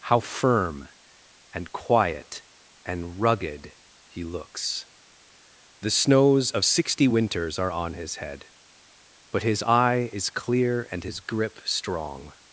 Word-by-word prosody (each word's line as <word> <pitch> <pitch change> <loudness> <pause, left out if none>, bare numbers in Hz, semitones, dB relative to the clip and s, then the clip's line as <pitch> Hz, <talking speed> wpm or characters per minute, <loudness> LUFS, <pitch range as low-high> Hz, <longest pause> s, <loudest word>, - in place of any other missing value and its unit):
How 120 - +4
firm 100 - 0 0.6
and - - -9
quiet - - 0 0.4
and 90 +1 -8
rugged 100 -11 -1 0.3
he 85 - -11
looks. 85 +1 -5 0.9
The 110 - -2
snows 135 +1 +6
of 100 - +1
sixty 145 - +4
winters 105 -9 0
are 95 0 -1
on 85 -1 -5
his 85 -2 -7
head, - - -11 0.8
but - - -2
his 110 -3 +1
eye 120 +1 +3
is 100 -2 -2
clear 120 -1 -1
and 90 -2 -7
his 90 - -8
grip 110 +1 -4
strong. 75 -2 -4
105 Hz, 125 wpm, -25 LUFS, 85-120 Hz, 0.9 s, snows